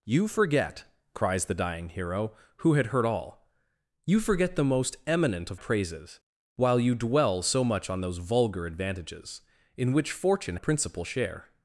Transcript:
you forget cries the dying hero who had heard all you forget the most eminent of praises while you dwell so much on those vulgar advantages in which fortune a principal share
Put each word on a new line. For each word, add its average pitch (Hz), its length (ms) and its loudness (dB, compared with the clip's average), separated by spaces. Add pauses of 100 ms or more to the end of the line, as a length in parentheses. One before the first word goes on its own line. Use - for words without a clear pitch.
you 156 240 2
forget 147 580 0 (280)
cries 92 320 0
the - 80 -2
dying 85 360 -4
hero 95 440 -4 (240)
who 165 160 4
had 139 140 2
heard 120 180 0
all 90 420 -4 (600)
you 202 120 4
forget 180 360 0
the 151 80 2
most 131 420 0
eminent 139 460 0
of 95 100 -12
praises 85 640 -4 (380)
while 123 240 4
you 123 160 2
dwell 113 460 2
so 131 200 2
much 110 260 0
on 92 120 -2
those 90 180 -4
vulgar 92 480 0
advantages 85 760 -8 (340)
in 127 160 0
which 151 180 2
fortune 185 460 0
a 87 80 -8
principal 147 420 -2
share 92 460 -4 (140)